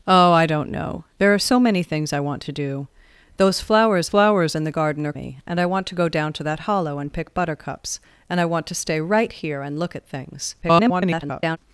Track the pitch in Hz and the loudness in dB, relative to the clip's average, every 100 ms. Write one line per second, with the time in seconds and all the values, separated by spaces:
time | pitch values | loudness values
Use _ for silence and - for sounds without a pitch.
0 | - 185 180 170 165 151 - - - - | 4 6 8 6 4 0 -4 -6 -6 -8
1 | - _ 202 202 - 254 247 190 170 156 | -14 _ 2 4 2 4 4 2 0 -4
2 | 151 147 143 139 - 139 143 139 139 _ | -2 -2 -4 -6 -8 -6 -6 -6 -10 _
3 | _ _ _ - 190 185 - 220 226 185 | _ _ _ 2 2 2 2 2 4 2
4 | 160 202 208 208 160 160 156 156 156 147 | 2 4 4 4 0 -2 -4 -2 -2 -2
5 | 147 143 127 131 - 175 175 190 185 180 | -6 -6 -12 -14 -6 -2 0 -2 -4 -2
6 | 170 160 151 - 151 151 160 202 156 143 | 0 0 -2 -4 -4 -4 -2 -2 -2 -4
7 | 143 175 160 - 170 151 - 135 - - | -6 -8 -6 -4 -4 -4 -8 -10 -10 -12
8 | _ _ _ 175 170 165 - 175 - 156 | _ _ _ -2 0 -2 -4 -8 -4 -4
9 | 160 214 226 - 160 139 139 147 175 - | 2 0 0 -6 -8 -6 -6 -6 -6 -8
10 | _ 139 127 139 - - 160 170 233 180 | _ -12 -12 -12 -12 -6 4 4 6 2
11 | 185 165 147 - 165 160 _ | 0 -2 -4 -4 -4 -4 _